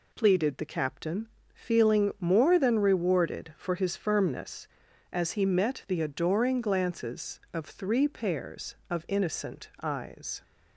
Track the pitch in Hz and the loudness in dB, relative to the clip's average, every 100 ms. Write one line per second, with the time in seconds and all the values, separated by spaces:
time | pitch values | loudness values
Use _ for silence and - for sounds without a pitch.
0 | _ - 214 185 151 135 156 175 131 - | _ 2 4 4 2 -2 -6 -2 -4 -4
1 | 156 185 226 _ _ - - 226 220 214 | -6 -6 -6 _ _ -20 0 4 4 4
2 | 202 - 170 196 294 359 262 220 202 185 | 0 -2 2 4 4 4 4 4 4 4
3 | 180 185 170 82 - - - 180 185 - | 4 2 2 -2 -8 -10 -4 -2 -2 -2
4 | - 208 185 123 - - - _ _ _ | 0 2 2 -2 -8 -14 -18 _ _ _
5 | _ 180 170 214 196 180 220 - - 175 | _ -4 -2 0 2 2 0 -4 -4 -2
6 | 156 147 170 202 247 254 214 190 180 175 | -2 0 0 2 2 0 0 0 0 -2
7 | 117 123 - - _ 170 151 - 190 240 | -8 -8 -12 -16 _ -8 -8 -10 -2 0
8 | 285 - 214 147 80 - - - _ 170 | 0 0 -4 -4 -6 -12 -14 -16 _ -6
9 | - 202 180 - 127 - - - 160 139 | -2 -2 -2 -4 -10 -12 -18 -8 -6 -6
10 | 123 - - - _ _ _ | -8 -12 -12 -12 _ _ _